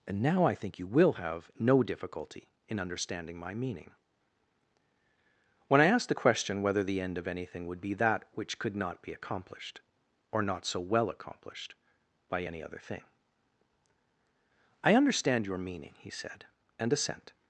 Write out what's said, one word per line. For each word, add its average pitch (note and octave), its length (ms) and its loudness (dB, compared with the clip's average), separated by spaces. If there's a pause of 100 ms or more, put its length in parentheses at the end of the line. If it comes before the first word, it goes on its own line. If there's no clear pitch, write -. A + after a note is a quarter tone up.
And G2 140 -4
now E3+ 240 4
I A2+ 100 4
think - 240 -10
you F#2 80 -8
will C#3 260 6
have E2 440 -8
no B2+ 260 6
difficulty E2+ 680 -8 (180)
in G#2+ 120 -4
understanding F2 580 -8
my F2 160 -10
meaning G2+ 380 -8 (1800)
when C#3 80 8
I D3+ 60 8
asked G3+ 240 2
the D3 80 0
question G#2 480 2
whether G2+ 200 2
the F#2+ 200 -2
end F#2 160 -4
of F2 100 -6
anything F2 400 -8
would F2+ 140 -8
be G2 100 -4
that G#2+ 320 0 (100)
which - 240 -8
could G#2+ 160 -4
not F#2 280 -4
be E2 100 -12
accomplished, - 680 -10 (500)
or A2 100 2
not F#2+ 240 -2
so - 140 -4
well G2+ 300 2
accomplished, - 640 -14 (560)
by F2+ 140 -2
any E2+ 200 -8
other D#2+ 180 -12
thing? - 200 -10 (1800)
I E3+ 100 8
understand F3+ 500 4
your F#2+ 140 -4
meaning, F2+ 400 -8
he - 100 -16
said, - 360 -12 (340)
and A#2 140 0
assent. - 400 -4 (180)